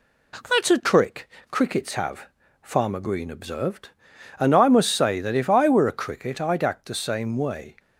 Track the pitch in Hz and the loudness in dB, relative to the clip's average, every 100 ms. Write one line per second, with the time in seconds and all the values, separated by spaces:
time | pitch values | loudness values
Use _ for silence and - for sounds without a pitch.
0 | _ _ _ - - 494 - 339 - 170 | _ _ _ -20 -2 0 2 2 4 4
1 | 113 - - - _ - 262 - - - | 2 -6 -20 -20 _ -4 -2 -4 -6 -6
2 | 76 67 - _ _ _ - 135 113 95 | -6 -8 -20 _ _ _ -4 -2 -2 -4
3 | 101 95 85 76 82 78 147 202 - _ | -6 -6 -6 -12 -10 -6 -6 -6 -20 _
4 | _ - - - 135 160 262 240 - - | _ -20 -20 -2 4 6 6 4 4 0
5 | 117 95 104 123 156 214 302 247 123 - | 0 0 -2 -2 2 2 4 4 2 -2
6 | - - 127 131 160 175 143 - - 117 | -10 -8 -10 -6 -4 -2 -2 -4 -10 -8
7 | - 110 113 117 143 87 71 _ _ | -6 -4 -4 -4 -4 -6 -12 _ _